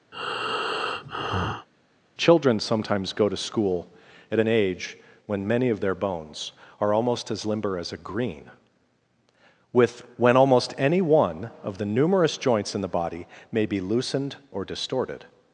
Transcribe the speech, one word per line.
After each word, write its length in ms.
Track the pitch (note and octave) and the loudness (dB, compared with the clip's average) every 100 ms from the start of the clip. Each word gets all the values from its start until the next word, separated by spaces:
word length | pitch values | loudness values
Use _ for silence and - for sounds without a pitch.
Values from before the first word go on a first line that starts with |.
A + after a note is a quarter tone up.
| _ - - - C6+ C6+ - - - - - - - F#2 E2+ - - _ _ _ _ - | _ -12 -8 -6 -6 -6 -6 -6 -8 -8 -10 -10 -4 -4 -4 -8 -14 _ _ _ _ 0
Children 420 | - E3+ C#3 G#2+ | 4 6 6 2
sometimes 540 | - A2 G2+ G#2 F#2 | 0 -2 0 -2 -2
go 160 | - G#2 | 0 0
to 80 | F#2 | 0
school 500 | - A2+ G2+ F2 - - - - - | -4 0 0 0 -6 -20 -20 -20 -4
at 80 | A2 | 0
an 80 | A2 | 2
age 500 | A2+ G2 F2 - - - - - | 2 2 -2 -8 -16 -20 -20 -6
when 200 | G2+ G2 | -4 0
many 220 | A#2+ B2+ | 0 2
of 120 | G#2 | 0
their 140 | G2 | -2
bones 580 | F2+ G2 E2+ D#2 D2+ - _ - - | -2 -2 -4 -10 -14 -16 _ -20 -4
are 140 | G#2 | 0
almost 360 | G#2+ B2 A#2 - | 2 0 -4 -6
as 160 | G#2 | -6
limber 320 | G#2+ G#2+ G#2 F#2 | -4 -4 -2 -4
as 140 | E2+ | -8
a 40 | E2 | -12
green 540 | E2 G2 B2 D2 B1+ - _ _ _ _ _ _ _ _ _ _ _ | -8 -6 -6 -8 -18 -20 _ _ _ _ _ _ _ _ _ _ _
with, 300 | A#2+ A#2 - - | 4 4 2 -18
when 220 | - A#2+ B2+ | 2 6 8
almost 360 | C3+ B2 - - | 8 6 2 -2
any 240 | C#3 F3+ | 2 2
one 500 | E3+ D3+ G2 E2 A2+ - | 4 4 4 -2 -12 -10
of 180 | A2+ F#2+ | -10 -6
the 60 | |
numerous 520 | G#2 A2 D#3+ F#3+ D#3+ - | -2 2 2 4 2 2
joints 380 | C3 A2 G2+ | 0 0 0
in 60 | G#2+ | -4
the 60 | F#2+ | -2
body 400 | F2 E2+ E2+ F2 - - | -2 -2 -6 -12 -18 -4
may 140 | A2+ | -2
be 160 | G#2+ G2 | 0 0
loosened 560 | F#2 A#2 B2+ C3+ C#3 - _ | 0 -2 0 -4 -4 -10 _
or 100 | G2+ | -10
distorted. 600 | F2+ E2+ - C3 F2+ C2+ - _ _ | -8 -8 -4 -4 -4 -8 -16 _ _